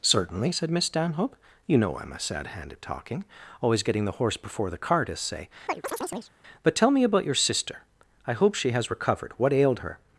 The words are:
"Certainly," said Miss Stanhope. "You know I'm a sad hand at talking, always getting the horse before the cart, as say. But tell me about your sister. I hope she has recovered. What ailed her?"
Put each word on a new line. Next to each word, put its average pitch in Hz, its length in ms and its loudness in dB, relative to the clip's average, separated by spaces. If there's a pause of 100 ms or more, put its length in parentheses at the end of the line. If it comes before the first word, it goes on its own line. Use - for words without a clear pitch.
"Certainly," 98 500 0
said 165 200 -4
Miss 170 140 0
Stanhope. 165 500 -2 (320)
"You 160 100 4
know 92 220 2
I'm - 140 -10
a - 80 -12
sad 76 260 -6
hand 76 240 -12
at - 100 -18
talking, - 440 -8 (360)
always 113 220 2
getting 107 220 0
the 98 180 -2
horse 110 140 0
before - 340 -6
the 87 60 -8
cart, 160 320 0
as 82 100 -8
say. 80 300 -8 (1160)
But 160 120 4
tell 262 160 6
me 269 140 6
about 202 180 4
your 139 120 0
sister. - 480 -2 (440)
I 123 60 0
hope 202 220 4
she - 160 0
has 117 200 -2
recovered. - 460 -2
What 135 160 4
ailed 135 260 4
her?" 80 200 -10 (200)